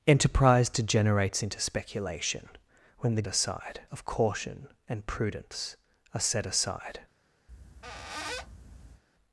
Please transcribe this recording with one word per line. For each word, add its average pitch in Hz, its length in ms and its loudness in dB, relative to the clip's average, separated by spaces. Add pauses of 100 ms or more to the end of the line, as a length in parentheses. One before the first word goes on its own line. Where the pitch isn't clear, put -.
Enterprise 131 600 6
degenerates 104 760 2
into 101 180 -6
speculation - 880 -6 (520)
when 117 160 2
the 110 100 2
aside - 640 -4
of - 140 -14
caution - 640 -2 (200)
and 107 180 -8
prudence - 720 -6 (380)
are 113 60 -4
set 101 260 -2
aside. - 540 -4 (2250)